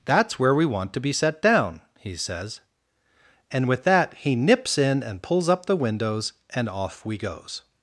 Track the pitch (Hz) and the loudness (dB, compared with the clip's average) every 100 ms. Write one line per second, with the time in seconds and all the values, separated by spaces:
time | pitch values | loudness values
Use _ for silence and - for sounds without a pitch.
0 | - 160 226 - 127 139 160 101 95 131 | 2 2 2 2 2 4 2 0 -4 -4
1 | 139 135 156 156 214 220 101 80 _ _ | -4 0 -2 2 2 2 0 -6 _ _
2 | 107 85 - 87 104 - _ _ _ _ | -12 -10 -8 -6 -8 -12 _ _ _ _
3 | _ _ _ _ _ 131 127 127 185 185 | _ _ _ _ _ -2 0 2 4 4
4 | 156 - 143 123 147 - - - 135 135 | 2 -2 -2 2 4 2 2 0 2 0
5 | 117 92 - 175 170 180 - 190 120 107 | -4 -10 -2 0 2 0 0 0 0 0
6 | 110 107 107 _ _ 127 113 95 95 - | -2 -2 -6 _ _ -4 -4 -4 -6 -6
7 | 110 107 101 80 - - _ _ | -8 -6 -6 -8 -12 -16 _ _